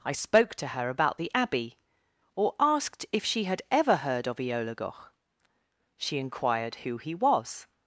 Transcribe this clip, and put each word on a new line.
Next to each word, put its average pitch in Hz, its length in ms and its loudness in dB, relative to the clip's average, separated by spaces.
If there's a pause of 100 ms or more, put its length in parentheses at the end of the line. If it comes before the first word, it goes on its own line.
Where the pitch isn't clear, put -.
I 135 60 0
spoke - 440 4
to 147 120 -6
her 123 220 -4
about 143 300 2
the 165 180 -6
abbey, 123 420 0 (580)
or 202 240 0
asked 294 540 2
if 214 120 -2
she 220 200 -2
had 185 260 -2
ever 277 260 4
heard 127 300 -2
of 123 120 -4
Iolo 120 360 -2
Goch. - 380 -10 (840)
She - 220 -6
inquired 120 580 -2
who 120 220 -6
he 156 160 -8
was. 196 540 0 (180)